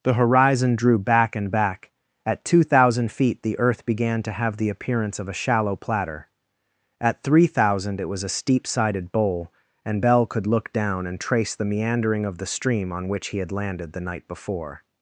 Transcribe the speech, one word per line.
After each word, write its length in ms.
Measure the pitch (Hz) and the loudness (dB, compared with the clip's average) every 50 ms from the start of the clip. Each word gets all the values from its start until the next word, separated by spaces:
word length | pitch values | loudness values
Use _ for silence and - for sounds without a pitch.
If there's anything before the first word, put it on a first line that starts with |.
| _ | _
The 100 | 131 120 | 0 2
horizon 600 | 117 120 117 123 127 131 135 139 120 127 127 120 | 2 4 4 6 6 6 4 4 2 2 2 2
drew 220 | 110 117 123 120 | 4 4 4 4
back 380 | 104 95 120 117 117 113 107 - | 4 4 4 4 4 4 2 0
and 160 | 110 101 95 | -4 -4 0
back. 400 | 98 107 107 98 92 - - _ _ _ _ _ _ _ _ | 0 0 0 0 -2 -8 -16 _ _ _ _ _ _ _ _
At 200 | 113 104 - _ | -4 -4 -4 _
two 180 | - 170 175 156 | 2 4 4 4
thousand 480 | - 147 131 127 123 113 123 120 110 | 6 6 6 6 6 4 2 -2 -2
feet 320 | - - 135 120 - _ - | 0 0 0 0 0 _ -4
the 140 | 113 104 - | -4 -2 2
earth 260 | 120 123 113 - - | 0 0 0 0 -2
began 380 | - 110 104 117 117 117 113 107 | -4 -2 -2 0 -2 -2 -2 -4
to 80 | 113 | -6
have 260 | 98 101 117 113 107 | -6 -4 -4 -4 -2
the 120 | 110 110 107 | -2 -2 -4
appearance 500 | 101 _ - - 123 117 110 104 101 - | -4 _ -4 -2 -2 -2 -2 -2 -4 -6
of 100 | 98 92 | -8 -8
a 100 | 95 - | -8 -6
shallow 360 | - - 120 113 110 104 98 | -2 0 2 2 2 0 -4
platter. 520 | - - - 113 104 92 80 76 78 - _ _ _ _ _ _ _ _ _ _ _ _ _ _ _ | -4 -4 -4 -2 -2 -2 -4 -8 -12 -14 _ _ _ _ _ _ _ _ _ _ _ _ _ _ _
At 240 | 120 117 110 _ - | -2 -2 -2 _ -2
three 240 | 135 147 160 175 | 4 4 4 4
thousand 520 | 165 _ 135 110 104 101 98 92 104 98 95 | 4 _ 2 2 2 2 -2 -2 -4 -6 -4
it 100 | 92 80 | -4 -6
was 140 | 101 92 98 | -6 -6 -6
a 60 | 98 | -6
steep 360 | - - - - 131 127 - | -8 -4 0 0 0 0 0
sided 460 | - - 127 110 110 101 95 90 85 | -4 -4 -2 0 0 -2 -4 -6 -4
bowl, 400 | - 110 107 101 90 87 85 - _ _ _ _ _ _ _ | -2 0 0 0 -2 -4 -8 -10 _ _ _ _ _ _ _
and 180 | 104 104 104 | -4 -4 0
Bell 260 | 107 120 123 123 117 | 2 4 4 4 2
could 200 | - - 117 92 | 0 -2 -4 0
look 260 | 104 113 113 - - | 0 0 0 -2 -4
down 340 | - 113 107 101 95 92 92 | -4 -2 -2 -2 -2 -4 -4
and 120 | 90 92 90 | -6 -8 -8
trace 360 | - - 127 117 110 - - | -4 -2 -2 -2 -2 -4 -6
the 100 | - 107 | -6 -4
meandering 600 | 104 104 104 110 113 120 120 110 110 110 107 104 | -4 -2 -2 -2 -2 -2 0 0 0 0 0 -2
of 120 | 101 90 | -4 -6
the 80 | 85 95 | -8 -8
stream 460 | - - - - 131 120 107 95 92 | -8 -8 -4 -2 -2 -2 -2 -2 -4
on 160 | 87 90 92 | -6 -6 -4
which 200 | 92 101 95 - | -4 -4 -6 -6
he 100 | - - | -6 -6
had 140 | 98 92 85 | -6 -6 -4
landed 420 | 98 101 101 98 92 85 85 80 82 | -4 -4 -4 -4 -6 -6 -8 -10 -8
the 60 | 92 | -8
night 280 | 90 90 87 80 _ | -8 -8 -8 -10 _
before. 560 | - 87 - - - 101 87 80 73 71 - _ _ _ _ | -14 -16 -12 -8 -8 -8 -6 -8 -10 -14 -16 _ _ _ _